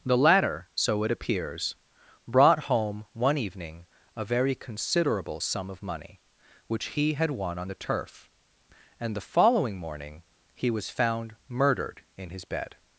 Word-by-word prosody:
"The 125 -1 +3
latter, 165 +9 +5
so 105 0 +2
it 110 - 0
appears, 120 - -2 0.5
brought - - +7
home 105 -1 -1
one 130 +6 +2
evening 85 - -7 0.3
a 110 -2 -5
very 125 +4 +1
considerable 120 - -1
sum 95 0 -2
of 95 +1 -12
money, 95 - -9 0.5
which 115 0 -4
he 150 +1 +1
had 160 +1 +1
won 95 -9 -4
on 90 +2 -6
the 95 - -8
turf, - - -5 0.7
and 115 -2 -4
the 105 - -4
following 175 - +4
morning 75 -1 -10 0.3
he 125 - -2
was 110 -3 -2
found 115 -2 -1
murdered 135 +3 +1
in 95 -3 -11
his 95 -1 -10
bed. - - -6
110 Hz, 155 wpm, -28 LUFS, 95-130 Hz, 0.7 s, brought